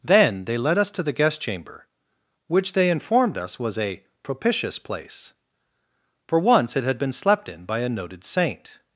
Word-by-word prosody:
Then 160 - +5
they 115 +4 -2
led 150 +9 +1
us 205 -1 +2
to 190 -3 -4
the 145 -3 -2
guest 155 0 +2
chamber, 95 - -8 0.6
which 185 +2 +1
they 185 -1 +4
informed 225 +7 +2
us - - -6
was 115 -3 -4
a 100 -4 -4 0.2
"propitious - - -1
place," - - -10 0.9
for 165 - +3
once 190 - +4
it 135 - +1
had 130 0 0
been 135 -1 -2
slept 205 +7 +2
in 85 +1 -13
by 110 +4 -2
a 125 +1 -2
noted 95 -5 -7
saint. 175 - -2
150 Hz, 180 wpm, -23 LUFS, 115-185 Hz, 0.9 s, Then